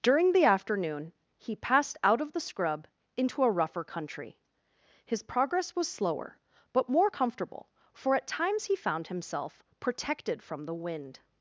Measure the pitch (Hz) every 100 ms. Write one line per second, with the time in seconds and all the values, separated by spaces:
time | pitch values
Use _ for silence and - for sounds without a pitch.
0 | 240 285 359 359 285 196 - 202 170 147
1 | 160 _ _ _ - 214 - 262 285 -
2 | - 233 302 339 - - 170 156 - _
3 | _ - 254 - 254 180 160 175 160 170
4 | 151 - 120 - _ _ _ _ _ _
5 | _ 220 - 247 269 359 359 - 339 -
6 | 185 147 - - _ _ _ 254 254 285
7 | 403 - 247 - 175 - - _ _ -
8 | 269 269 - - 359 427 - 392 196 160
9 | 160 180 - 147 139 _ _ _ - 240
10 | - 302 - 147 - 147 151 165 170 160
11 | 135 131 _ _